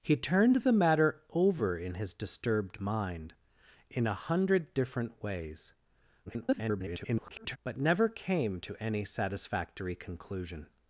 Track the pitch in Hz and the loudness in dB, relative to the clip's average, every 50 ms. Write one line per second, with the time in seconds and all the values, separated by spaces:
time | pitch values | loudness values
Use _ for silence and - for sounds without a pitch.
0 | _ - 147 131 - - 175 190 214 247 254 262 - 262 233 208 180 165 160 151 | _ 2 2 2 2 0 4 6 6 6 6 4 4 4 4 6 6 6 6 6
1 | 156 151 - - _ _ - 170 180 202 185 151 113 95 87 82 87 92 90 90 | 6 4 4 -2 _ _ 2 4 4 4 4 4 0 0 0 -2 -4 -4 -4 -4
2 | 110 95 - - 110 - - - - 120 110 107 101 95 - - 101 101 110 110 | -4 -6 -4 -6 -6 -6 -6 -4 0 0 0 0 0 -4 -8 -6 -4 -2 -2 0
3 | 101 92 85 82 78 - - _ _ _ _ _ _ - - _ _ _ - 131 | -2 -2 -4 -6 -10 -12 -14 _ _ _ _ _ _ -20 -20 _ _ _ -2 0
4 | 117 110 101 - - - 165 180 190 185 190 185 160 - _ 135 127 127 - 123 | 0 0 0 -4 -2 -2 0 0 2 4 2 2 0 0 _ -2 -2 0 -2 -4
5 | 117 113 - _ - 104 98 87 80 78 78 - - - _ _ _ _ _ _ | -4 -4 -6 _ -6 -4 -4 -4 -6 -8 -10 -12 -14 -16 _ _ _ _ _ _
6 | _ _ _ _ _ - - 113 - - 269 - 110 113 107 95 92 95 87 87 | _ _ _ _ _ -10 -8 -6 -2 -2 -2 0 2 0 0 0 -2 -4 -4 -6
7 | - - 117 107 - - - - - - - - _ 127 117 127 139 156 175 180 | -2 -2 -2 -2 -2 -6 -16 -10 -8 -8 -8 -6 _ -8 -4 0 2 2 4 4
8 | 226 220 220 - - - 190 170 127 104 92 87 - - 98 - 107 113 110 104 | 2 0 0 -6 -4 -2 0 0 0 0 -2 -4 -8 -10 -10 -6 -4 -2 -2 -2
9 | 101 - - - 104 95 98 95 - - - 95 85 - _ - 98 90 87 - | -2 -4 -4 -2 -2 -2 -2 -6 -6 -4 -4 -4 -4 -6 _ -8 -6 -6 -6 -6
10 | - - 87 82 - - 101 92 90 85 87 78 71 - _ _ _ | -8 -10 -10 -12 -10 -8 -6 -6 -6 -8 -10 -12 -12 -16 _ _ _